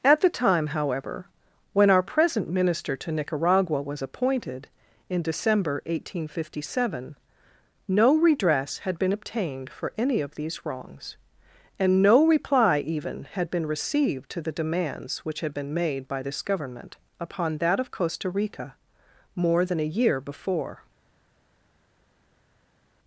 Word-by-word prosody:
At 295 +3 +7
the 370 - +6
time, 185 - +2
however, 150 +4 -3 0.5
when 200 0 +7
our 185 -1 +7
present 240 - +1
minister 175 -5 0
to 160 - -7
Nicaragua 155 +1 +1
was 145 0 -7
appointed, 185 - -3 0.4
in 180 -1 0
December, 165 -2 0
eighteen 165 0 -4
fifty 155 -1 -6
seven, 170 - -3 0.7
no 225 +10 +6
redress 190 - +3
had 185 -2 -4
been 190 +2 +1
obtained 185 - -4
for - - -7
any 245 - +2
of 145 0 -6
these 155 +2 -6
wrongs 130 - -9 0.6
and 190 0 +4
no 245 +10 +8
reply 255 - +4
even 155 0 -5
had 175 -4 -3
been 170 -3 -1
received 155 - -1
to 170 - -5
the 160 0 -4
demands 160 -3 -3
which 155 -1 -6
had 155 -3 -3
been 145 +1 -6
made 145 -6 -2
by 135 -1 -4
this 140 +1 -4
Government 145 -11 -5 0.2
upon 170 -2 -3
that 170 +9 +2
of 255 - -6
Costa 175 +1 -2
Rica 200 +3 -4 0.6
more 175 0 +2
than 180 -3 -2
a 155 0 -2
year 225 - +2
before. 150 +6 -5
170 Hz, 140 wpm, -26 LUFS, 150-200 Hz, 0.7 s, no